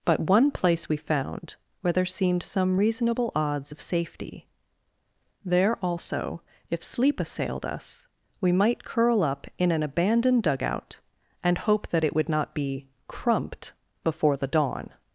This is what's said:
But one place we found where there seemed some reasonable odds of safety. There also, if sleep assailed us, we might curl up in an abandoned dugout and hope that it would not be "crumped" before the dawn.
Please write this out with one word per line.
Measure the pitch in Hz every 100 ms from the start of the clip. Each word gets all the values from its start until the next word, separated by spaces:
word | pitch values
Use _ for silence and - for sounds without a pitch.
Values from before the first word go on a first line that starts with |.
But | - 160
one | 156 202 285
place | - 180 170 -
we | 151
found | - 151 147 - - - _ _
where | 175
there | 175
seemed | 180 - 180 180
some | - 196 185 185
reasonable | 214 226 233 233 240 -
odds | 147 147 139
of | -
safety. | - 170 170 - - - _ _ _ _ _ _ _ _ _ _
There | 185 180 196 233
also, | 180 170 - 143 - - _ _ _
if | 170
sleep | - - 269 294
assailed | 160 - 131 131 -
us, | - - - - _ _ _
we | 180
might | 180 214 240
curl | - - 233 226
up | 151 139 - -
in | 180
an | 160
abandoned | 151 165 185 233 247 254
dugout | 175 135 123 - _ - _ _ _ _
and | 175 175
hope | - 208 -
that | 165
it | 156 156
would | 156
not | 156 -
be | 147 139 135 - _ -
"crumped" | - 240 208 76 - - _ _ _
before | 165 - 156 139
the | 135
dawn. | 160 135 - - - _